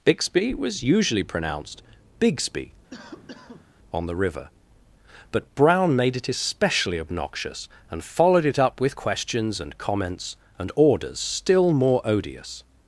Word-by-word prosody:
"Bixby" 205 - +2
was 250 -8 -4
usually 170 - +3
pronounced 80 -4 -7 0.4
"Bigsby" 65 - -1 1.2
on 85 +1 -4
the 85 0 -7
river, 95 -5 -3 0.8
but - - -5
Brown 170 +3 +5
made 125 0 +1
it 125 - -5
especially 90 -3 0
obnoxious 80 -2 -7 0.2
and 80 0 -9
followed 175 -1 +4
it 140 -1 0
up 130 -2 +2
with 135 +1 0
questions 110 -5 -3
and 70 -3 -11
comments 95 -3 -5 0.2
and - - -7
orders - - +3
still 185 -2 +3
more 130 -3 +3
odious. 65 - -4
115 Hz, 125 wpm, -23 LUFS, -, 1.2 s, Brown